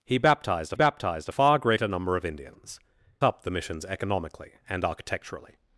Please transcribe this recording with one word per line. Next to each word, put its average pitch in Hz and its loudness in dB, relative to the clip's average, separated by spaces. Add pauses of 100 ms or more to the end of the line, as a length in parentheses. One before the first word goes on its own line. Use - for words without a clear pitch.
He 127 0
baptized 104 2
baptized 92 0
a - -8
far 143 4
greater 113 2
number 90 0
of 90 -4
Indians. - -10 (420)
Up - 0
the - -6
missions 85 -6
economically 95 -6 (140)
and 90 -4
architecturally. - -8 (180)